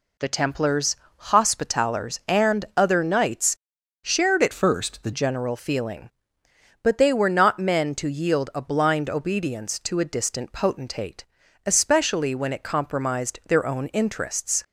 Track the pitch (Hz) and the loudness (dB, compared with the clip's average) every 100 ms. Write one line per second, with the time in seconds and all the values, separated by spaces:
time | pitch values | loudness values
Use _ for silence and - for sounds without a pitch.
0 | _ _ 135 - 139 - 151 143 143 - | _ _ -6 0 -2 0 0 2 -2 -6
1 | _ _ - 208 220 - 151 - 117 113 | _ _ 2 4 4 -2 -4 -2 0 -2
2 | - - - 196 220 214 180 - 190 180 | -6 -10 0 2 2 0 0 2 4 2
3 | 165 214 170 117 - - _ _ _ _ | 2 0 0 0 -2 -2 _ _ _ _
4 | - - 359 381 - - 190 90 - - | -4 0 4 4 2 2 2 2 -4 -6
5 | 113 117 135 131 123 120 - 139 113 85 | -8 -2 -2 -2 -4 -6 -2 -2 -2 -8
6 | - _ _ _ _ _ _ _ 226 226 | -14 _ _ _ _ _ _ _ -2 4
7 | 277 247 202 180 196 - 190 175 147 139 | 4 4 2 6 4 4 0 2 0 -2
8 | 151 143 170 151 135 143 131 143 156 156 | -6 -4 0 0 0 -8 -4 2 2 2
9 | 147 151 170 202 165 117 107 - - 175 | -2 -4 -2 -2 -4 -6 -8 -8 -4 -2
10 | 165 123 - - 120 - 196 - 131 - | -2 -4 -4 -6 -10 -2 -2 -2 -8 -8
11 | 98 - - _ _ _ - - - 311 | -10 -12 -20 _ _ _ -2 0 2 2
12 | 302 175 143 131 139 135 - 151 143 143 | 2 -2 -2 -4 -4 -6 -4 -4 -2 -4
13 | 131 127 123 - - 160 127 131 139 214 | -2 -2 -4 -8 0 2 2 -4 -4 -2
14 | 220 - - - - - - | -2 -2 -6 -6 -4 -6 -4